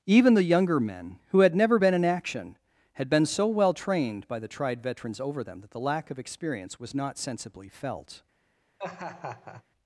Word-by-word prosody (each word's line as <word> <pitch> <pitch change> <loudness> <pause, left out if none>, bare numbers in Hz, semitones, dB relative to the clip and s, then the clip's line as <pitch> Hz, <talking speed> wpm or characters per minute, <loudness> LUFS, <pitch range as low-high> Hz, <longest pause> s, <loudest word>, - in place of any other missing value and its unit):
Even 245 +5 +8
the 200 -4 +6
younger 175 -2 +3
men, 90 -5 -7
who 190 - +6
had 185 -2 +6
never 225 +4 +5
been 190 -4 +4
in 175 -1 +2
action, 175 0 -3 0.4
had 135 -1 -7
been 155 0 +4
so 155 +7 0
well 205 -5 +3
trained 130 - -3
by 120 -2 -7
the 110 - -11
tried 125 -3 -5
veterans 120 -3 -8
over 135 -2 -6
them 95 -4 -13
that 105 - -25
the 115 - -11
lack 145 +3 -4
of 130 - -10
experience 125 - -9
was 120 +1 -13
not 140 -1 -5
sensibly 110 -7 -10
felt. - - -11
140 Hz, 185 wpm, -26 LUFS, 115-180 Hz, 0.4 s, Even